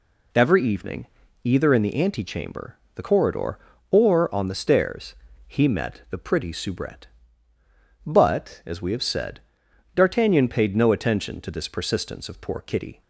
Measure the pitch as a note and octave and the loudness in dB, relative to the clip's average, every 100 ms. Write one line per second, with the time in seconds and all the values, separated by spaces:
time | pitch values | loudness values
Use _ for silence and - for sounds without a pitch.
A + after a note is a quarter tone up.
0 | _ _ _ A#2+ B2+ F#3 B2 G2 - - | _ _ _ 2 4 4 2 -4 -6 -10
1 | A#2+ _ _ _ A#2+ C3+ D3+ B2 G#2 B2+ | -12 _ _ _ 0 2 4 4 2 0
2 | F#3+ - F#2+ F2 G1+ - - - _ - | -2 -2 -8 -8 -8 -12 -14 -20 _ -16
3 | - G3+ A#2 G1+ G1+ - - _ _ G3 | 0 2 2 0 -6 -8 -18 _ _ 4
4 | A3+ E3+ E3+ G2+ F#2+ - - C3 G1+ - | 6 2 0 -2 -2 -4 2 2 2 -8
5 | - - - - - - C#3+ F#2 A#1+ - | -16 -20 -20 -20 -10 0 2 2 -4 -10
6 | - F#2+ - F3 E2+ - - F2+ C2+ - | -12 -12 -4 -4 -2 -8 -8 -8 -10 -12
7 | - _ _ _ _ _ _ _ _ _ | -20 _ _ _ _ _ _ _ _ _
8 | - F3+ F#2+ - - - - F2 F2+ A#2+ | 2 4 4 2 -6 -18 -12 -6 -4 -4
9 | - - G#1+ - _ _ _ _ _ - | -4 -6 -8 -14 _ _ _ _ _ 2
10 | F#3 A#3 A3 E3 B2 - A2 G2+ A#2 G2+ | 2 4 2 4 2 2 0 4 4 4
11 | A#2+ G#2+ - E2 - E2 - - - A2 | 0 -2 -4 -10 -8 -8 -8 -8 -4 -4
12 | - - - F#2 - - - G2+ G2+ - | -6 -12 -14 -14 -10 -10 -6 -6 -6 -16